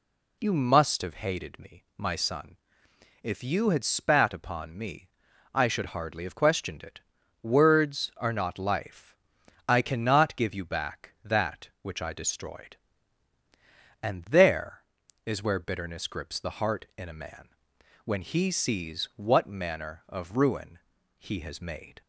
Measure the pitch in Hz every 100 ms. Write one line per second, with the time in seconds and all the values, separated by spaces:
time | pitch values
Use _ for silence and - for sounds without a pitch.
0 | _ _ _ _ 208 170 123 135 147 -
1 | 90 - 98 90 76 - 87 90 _ -
2 | 98 85 - 80 85 90 _ _ _ _
3 | _ _ 117 101 123 180 226 165 - -
4 | - 147 113 90 - 85 80 85 110 -
5 | _ _ _ _ _ 131 120 - 98 87
6 | 82 80 90 - 151 160 - 76 - -
7 | _ _ _ _ 110 135 156 156 151 143
8 | - - 120 110 90 92 95 95 - -
9 | - _ _ _ _ _ - 123 - 127
10 | 120 143 160 - 113 95 85 82 73 -
11 | - _ 104 107 82 - - _ 98 -
12 | 80 78 82 - 80 82 - - _ _
13 | _ _ _ _ _ _ _ _ _ _
14 | 110 95 87 151 185 80 - - _ _
15 | _ _ - 101 104 95 87 90 85 85
16 | - 90 - - 90 - 107 107 - -
17 | 90 80 76 - - _ _ _ _ _
18 | - 98 85 165 190 - - 101 80 80
19 | - - 104 131 - 98 85 78 78 80
20 | _ 95 85 113 139 82 - 90 _ _
21 | _ _ - 98 80 76 85 78 - -